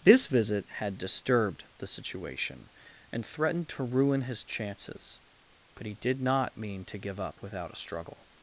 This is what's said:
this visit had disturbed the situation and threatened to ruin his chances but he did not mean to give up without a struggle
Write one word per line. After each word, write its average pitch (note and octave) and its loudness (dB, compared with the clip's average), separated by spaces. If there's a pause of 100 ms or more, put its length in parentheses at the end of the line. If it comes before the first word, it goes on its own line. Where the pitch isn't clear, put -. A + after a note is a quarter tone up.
this B3 10
visit G#2+ 2 (140)
had G2+ -2
disturbed G2+ 0 (120)
the G2 -8
situation C2+ -6 (420)
and A#2 -4
threatened D#3 -2
to - -4
ruin C3+ 4
his B2 -4
chances - -6 (560)
but - -12
he G#2+ -6
did C3 -2
not C3 2
mean G2+ -6
to - -10
give G2 -6
up F2 -4
without F2+ -6
a - -12
struggle - -8 (240)